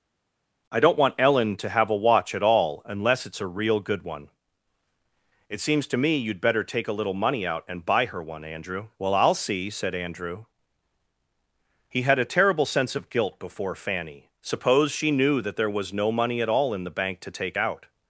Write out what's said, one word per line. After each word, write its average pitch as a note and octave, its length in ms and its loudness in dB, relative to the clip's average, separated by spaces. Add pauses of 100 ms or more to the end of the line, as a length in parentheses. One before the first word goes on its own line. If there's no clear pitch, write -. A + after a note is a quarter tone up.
(720)
I A#2 80 0
don't D3+ 180 6
want C3+ 200 4
Ellen B2+ 400 4
to G#2 120 -6
have G#2+ 200 2
a G#2+ 60 2
watch A2 380 4
at G2 80 -2
all G2 440 4
unless G#2+ 400 0
it's - 140 -12
a G2 80 -4
real G#2+ 320 0
good F#2+ 240 -4
one. D2 260 -10 (1200)
It G#2 120 -10
seems D3+ 280 0
to B2 100 0
me D3+ 200 2
you'd A2 240 -4
better A2+ 220 2
take A#2 240 -4
a A2 60 -4
little G2+ 200 -2
money G#2 320 -2
out D#2+ 220 -4
and F2 180 -10
buy A#2 220 2
her F#2 140 -10
one, D#2 220 -12
Andrew." F2 540 -10
"Well, G2 160 -2
I'll A#2+ 220 4
see," G2 340 -4
said G2 240 -6
Andrew. F2+ 520 -8 (1400)
He B2+ 140 -2
had C3+ 140 6
a B2+ 80 2
terrible F3 400 2
sense C3 300 0
of G#2+ 140 -6
guilt G#2+ 320 -2
before F#2 340 -6
Fanny. E2 540 -8 (120)
Suppose C#3 520 2
she D#3 180 -2
knew C#3 300 2
that G2 160 -6
there A2 120 0
was G2+ 240 -4
no G#2 200 0
money A#2 280 0
at A2 80 0
all B2 240 0
in F#2 120 -4
the F2 120 -8
bank F#2+ 240 -4
to G2 100 -12
take F#2+ 280 -4
out? G#2 300 -2 (240)